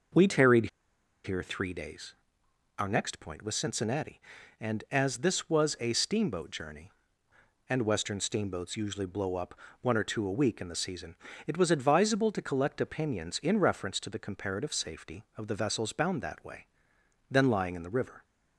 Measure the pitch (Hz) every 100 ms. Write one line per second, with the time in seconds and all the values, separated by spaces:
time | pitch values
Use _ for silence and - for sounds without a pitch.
0 | _ 165 196 - 131 120 104 _ _ _
1 | _ _ - 92 - - 92 85 76 -
2 | - - _ _ _ _ _ - 98 120
3 | - - - 76 104 - 156 - 107 143
4 | - - - - - _ 110 110 - 139
5 | 135 117 165 180 - 160 151 - 117 113
6 | - 214 202 90 - - 80 76 82 _
7 | _ _ _ _ _ _ _ 131 107 104
8 | - 101 - 110 101 90 87 113 104 98
9 | 95 95 95 90 90 - - - 127 113
10 | 98 - 101 104 135 - 90 82 - 90
11 | 82 - - - - 156 165 160 127 156
12 | 214 214 110 - - 135 143 - 123 -
13 | 156 104 80 - 151 214 147 - 98 -
14 | - 107 - 101 101 95 147 - - 80
15 | - 95 - - 110 101 107 - 110 -
16 | 165 175 82 - - - - _ _ _
17 | _ _ _ 135 135 104 90 87 85 120
18 | 117 - _ _ _